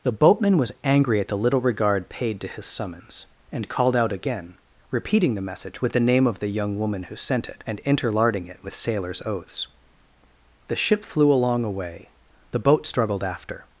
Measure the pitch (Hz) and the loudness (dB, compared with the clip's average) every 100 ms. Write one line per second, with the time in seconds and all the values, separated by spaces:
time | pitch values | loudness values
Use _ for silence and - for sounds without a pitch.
0 | 131 107 156 202 202 185 120 - 135 139 | -2 4 6 6 4 2 2 -2 2 2
1 | 127 107 98 101 120 131 123 107 104 101 | 4 2 0 0 2 2 0 2 2 2
2 | 90 - 120 101 95 - - - 104 85 | -2 -6 -4 -4 -10 -10 -8 -6 -6 -10
3 | - - - _ _ 139 107 - 127 123 | -10 -10 -10 _ _ -8 -6 2 2 4
4 | 113 98 - 113 87 90 _ _ _ 123 | 0 -2 -4 -6 -10 -20 _ _ _ -6
5 | - 214 170 104 95 92 95 - 120 123 | 0 2 2 0 -4 -6 -10 -4 -2 2
6 | 120 127 131 98 104 104 104 101 107 101 | 4 4 4 0 -4 -2 -2 -2 -2 -4
7 | 92 107 - 123 - - - 104 139 139 | -8 -10 -2 -2 -4 -10 -8 -6 0 0
8 | 123 107 117 104 87 90 95 - - 107 | 2 2 2 0 -8 -12 -8 -4 -2 -2
9 | 90 90 110 98 - - - _ _ _ | -4 -6 -6 -6 -6 -8 -8 _ _ _
10 | _ _ _ _ _ _ - 117 - 208 | _ _ _ _ _ _ -8 -6 0 -2
11 | - 156 147 135 123 120 113 98 87 85 | -2 2 4 4 2 0 -2 -4 -8 -10
12 | - _ _ _ _ 120 139 151 - - | -20 _ _ _ _ 0 4 4 2 0
13 | 107 101 95 87 - 85 - _ | 0 -2 -4 -8 -12 -14 -14 _